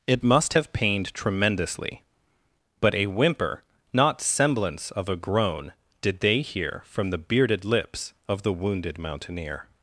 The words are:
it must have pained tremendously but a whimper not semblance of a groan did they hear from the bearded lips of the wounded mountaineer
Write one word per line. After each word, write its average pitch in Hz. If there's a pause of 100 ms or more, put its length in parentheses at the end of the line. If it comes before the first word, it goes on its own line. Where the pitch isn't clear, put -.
it 127
must 123
have 160
pained 101
tremendously 98 (760)
but 107
a 101
whimper 101 (300)
not 131
semblance 117
of 95
a 95
groan 87 (300)
did 95
they 107
hear 85
from 98
the 87
bearded 110
lips - (160)
of 98
the 107
wounded 87
mountaineer 80 (160)